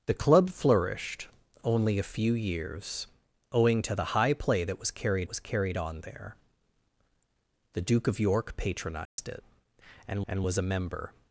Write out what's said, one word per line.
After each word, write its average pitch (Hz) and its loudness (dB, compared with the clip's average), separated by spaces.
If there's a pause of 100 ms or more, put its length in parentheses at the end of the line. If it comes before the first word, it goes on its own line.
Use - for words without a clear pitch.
The - 0
club 180 6
flourished - 0 (360)
only 110 2
a 101 -2
few 113 0
years, 85 -6 (440)
owing 117 4
to 104 -2
the 95 -2
high 123 2
play 104 2
that 92 -4
was - -4
carried 95 -2
was - -10
carried 95 -2
on 80 -4
there. - -14 (1400)
The - -4
Duke 117 2
of 104 0
York 104 0
patronized - -6
it, - -12 (640)
and 101 -4
and 98 -2
was 92 0
a 92 0
member. 92 -2 (180)